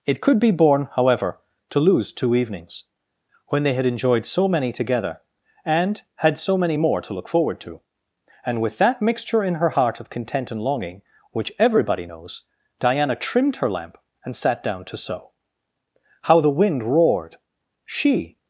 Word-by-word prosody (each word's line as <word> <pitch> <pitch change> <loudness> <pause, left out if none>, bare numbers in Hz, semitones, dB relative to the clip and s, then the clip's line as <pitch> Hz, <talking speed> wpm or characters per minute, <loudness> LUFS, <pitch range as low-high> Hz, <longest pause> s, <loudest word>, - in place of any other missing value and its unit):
It - - -1
could 280 -6 +4
be 230 0 +5
borne, 145 -6 +4
however, 125 -2 +2 0.3
to 145 - +1
lose 180 +7 +3
two 120 -3 0
evenings, 105 -9 -4 0.6
when 145 0 0
they 140 -2 +2
had 130 +1 -1
enjoyed 120 -1 +1
so 190 +2 +1
many 155 -10 0
together, 120 -3 -3 0.5
and 180 +7 0 0.2
had 155 -1 +2
so 190 +4 +3
many 170 -4 0
more 160 +1 +1
to - - -9
look - - -8
forward 170 -1 0
to; - - -14 0.6
and 120 -2 -2
with 110 -1 -3
that 235 +5 +3
mixture 230 0 0
in 185 -2 -1
her 165 0 +1
heart 120 -2 +1
of 120 - -15
content 120 +2 -5
and 110 -2 -6
longing, 100 -8 -4 0.3
which 110 -1 -4
everybody 220 - +2
knows, 85 0 -12 0.4
Diana 130 +1 +1
trimmed 265 - 0
her - - -1
lamp - - -8 0.3
and - - -7
sat - - 0
down - - -5
to - - -10
sew. - - -7 0.9
How 165 +1 +6
the 150 -1 +3
wind 160 - +1
roared! 155 +9 +2 0.5
She 290 -3 0
145 Hz, 170 wpm, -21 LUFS, 120-185 Hz, 0.9 s, How